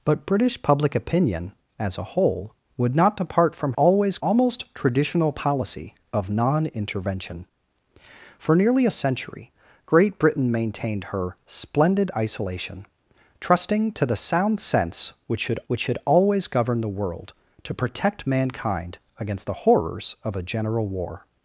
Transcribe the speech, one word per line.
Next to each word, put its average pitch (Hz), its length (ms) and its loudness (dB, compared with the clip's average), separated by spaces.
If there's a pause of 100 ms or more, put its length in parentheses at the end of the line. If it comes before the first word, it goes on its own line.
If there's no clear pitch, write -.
But 151 220 0
British 233 360 0
public 143 340 2
opinion, 101 580 0 (240)
as 101 200 -4
a 90 60 -8
whole, 101 520 -2 (200)
would 123 200 0
not 175 220 4
depart 170 380 2
from 139 200 -4
always 190 460 2
almost 233 520 0
traditional 147 600 0
policy - 600 -4 (200)
of 98 160 -2
"non 135 380 0
intervention". 95 800 -6 (920)
For - 180 2
nearly 247 300 4
a 214 60 2
century, - 600 -4 (340)
Great 196 320 6
Britain 143 320 4
maintained 110 640 -2
her 92 200 -2 (100)
"splendid 190 680 0
isolation", 98 720 -4 (560)
trusting 208 500 0
to 147 140 0
the 117 100 0
sound 196 460 0
sense - 500 -2 (160)
which 117 140 -2
should - 260 -2
which 120 140 -2
should 120 240 -2
always 190 420 4
govern 117 360 0
the 110 60 -2
world 92 440 -6 (300)
to - 100 -10
protect - 540 -2
Mankind 110 720 -2 (180)
against 101 300 -4
the - 200 -4
horrors 92 560 2
of 98 140 -4
a 90 60 -4
general 110 440 -2
war. 90 380 -6 (200)